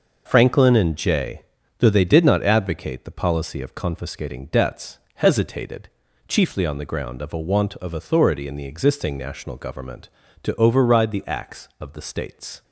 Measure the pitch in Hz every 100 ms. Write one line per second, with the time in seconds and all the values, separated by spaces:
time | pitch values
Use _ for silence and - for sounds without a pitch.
0 | _ _ - 123 123 143 131 120 87 76
1 | 95 76 60 58 _ _ _ _ 117 101
2 | 90 151 170 90 95 110 95 82 82 65
3 | - - 90 82 80 71 65 - 90 85
4 | 87 - 73 64 82 120 90 - - -
5 | _ _ 151 120 87 - 57 - - _
6 | _ _ _ - 196 - 82 71 73 78
7 | 62 64 73 82 80 101 101 - 92 82
8 | - 165 120 76 71 71 69 78 139 -
9 | 78 69 65 69 - 64 64 67 65 60
10 | - _ _ _ - - 117 127 120 117
11 | 113 101 - 67 - - - _ 71 71
12 | - - 60 _ - - _